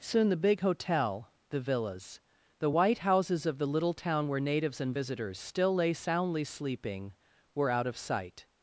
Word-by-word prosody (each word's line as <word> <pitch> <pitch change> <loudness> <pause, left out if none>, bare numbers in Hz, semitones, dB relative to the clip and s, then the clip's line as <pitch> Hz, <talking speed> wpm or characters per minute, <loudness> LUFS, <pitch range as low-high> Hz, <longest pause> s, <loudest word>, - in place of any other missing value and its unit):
Soon 220 -2 +4
the 190 - +3
big 200 +3 +3
hotel, 150 - 0 0.2
the 145 - -1
villas, 115 -8 -4 0.4
the 150 -2 +1
white 180 +10 +4
houses 185 -4 +2
of 155 -5 -1
the 145 - 0
little 160 +4 +1
town 155 -4 -1
where 140 -1 0
natives 145 0 0
and 130 -2 -2
visitors 125 -8 -5
still 185 - +1
lay 170 -2 +2
soundly 170 -1 -1
sleeping, 110 -10 -6 0.4
were 145 -2 +1
out 120 0 +1
of 125 - -4
sight. 90 -3 -5
150 Hz, 175 wpm, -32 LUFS, 125-175 Hz, 0.4 s, Soon